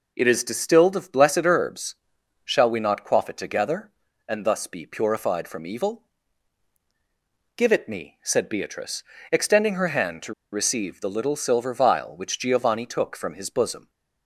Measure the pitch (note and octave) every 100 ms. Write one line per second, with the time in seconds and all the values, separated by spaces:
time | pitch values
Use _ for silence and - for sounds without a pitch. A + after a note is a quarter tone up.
0 | _ - B2 A2+ - A2+ - D#3+ F3+ F#3+
1 | - B2+ D3 F3 E3 D#3+ D2+ - - -
2 | _ _ _ _ - - A#2+ A2+ G#2+ G2+
3 | - A2 - - F2+ G#2+ G#2+ F3 - _
4 | _ _ - A2 G2+ G2+ - F2+ D2+ -
5 | A2 A2 A2 F2 E2 F2 E2 A#2 G3+ A#3
6 | _ _ _ _ _ _ _ _ _ _
7 | _ _ _ _ _ - A#3 G#3+ - G2
8 | C#2+ _ - C3 F#2+ G#2 D#2+ - - -
9 | _ - - D#3+ - G#3+ G#3+ F#3 F3+ C3+
10 | F#2 E2 - A2 _ G#2 - B2 F#2 -
11 | G2+ G#2+ C3 D3 - A#2+ B2+ A#2+ B2 D#2+
12 | A#1 D#2 F#2+ - B2+ B2 A#2+ A2 A#2+ -
13 | - - F#2 E2 F#2+ - G#2+ - _ _
14 | _ _